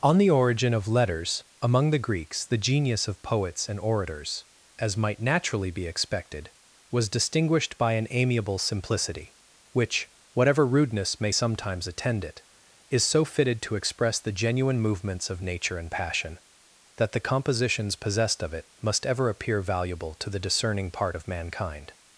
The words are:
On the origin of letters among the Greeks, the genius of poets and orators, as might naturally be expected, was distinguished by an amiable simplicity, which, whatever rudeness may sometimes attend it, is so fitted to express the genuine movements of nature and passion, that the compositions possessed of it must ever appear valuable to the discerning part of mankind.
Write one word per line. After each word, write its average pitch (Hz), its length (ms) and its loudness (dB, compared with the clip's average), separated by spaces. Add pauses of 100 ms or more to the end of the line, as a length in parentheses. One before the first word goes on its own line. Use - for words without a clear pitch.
On 151 140 8
the 202 140 8
origin 123 420 4
of 104 140 0
letters 101 560 0 (180)
among 127 300 4
the 151 80 2
Greeks, 98 440 -4
the - 140 0
genius 123 500 0
of 101 140 -8
poets 98 480 -2
and 101 100 -6
orators, 90 680 -4 (340)
as 107 180 0
might 107 220 0
naturally 113 540 -2
be 87 140 -6
expected, 82 680 -6 (360)
was 117 200 0
distinguished 160 680 0
by 113 180 2
an 110 160 0
amiable 117 480 2
simplicity, 92 760 -4 (380)
which, - 360 0 (260)
whatever 139 300 6
rudeness 123 560 2
may 104 120 0
sometimes 101 580 -2
attend 104 380 -4
it, - 160 -16 (480)
is 127 140 2
so 156 200 4
fitted 123 380 2
to - 140 -4
express - 440 -2
the 104 140 -4
genuine 120 480 0
movements 98 480 -2
of 92 100 -6
nature 90 380 -4
and 85 120 -10
passion, 82 500 -6 (580)
that 113 140 2
the - 140 -2
compositions 123 680 0
possessed 107 460 0
of 78 100 -6
it 80 160 -10 (140)
must 107 240 0
ever 127 240 2
appear 104 320 -2
valuable 90 520 -4
to - 140 -8
the 101 120 -6
discerning 98 500 -2
part 90 260 -2
of 82 140 -10
mankind. 85 680 -8 (240)